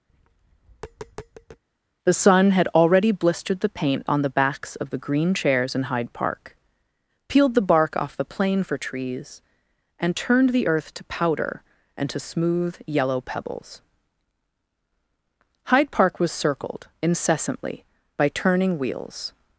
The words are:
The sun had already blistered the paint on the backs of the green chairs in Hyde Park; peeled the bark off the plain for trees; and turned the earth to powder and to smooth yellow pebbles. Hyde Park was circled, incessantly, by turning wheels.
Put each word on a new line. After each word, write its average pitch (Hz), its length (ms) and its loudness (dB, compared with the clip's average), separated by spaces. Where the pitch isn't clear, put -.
The 180 80 2
sun 190 400 6
had 185 160 2
already 185 420 4
blistered 180 500 -2
the 214 80 -2
paint - 380 -2
on 147 160 0
the 139 80 0
backs 139 460 -2
of 139 140 -8
the 139 80 -6
green 151 360 0
chairs 135 400 0
in 131 100 -2
Hyde 123 280 -4
Park; - 440 -8
peeled 277 280 4
the 247 60 4
bark 165 360 2
off 143 200 -4
the 151 80 -4
plain 196 380 -2
for 147 160 -4
trees; 131 640 -10
and 175 160 0
turned 254 360 2
the 247 180 0
earth 160 280 -2
to - 100 -14
powder - 580 -2
and 143 140 -4
to - 80 -8
smooth 170 680 -2
yellow 135 360 -2
pebbles. - 600 -12
Hyde 285 260 2
Park - 280 2
was 170 120 0
circled, - 580 -4
incessantly, - 840 -2
by 147 120 2
turning 185 480 0
wheels. - 560 -8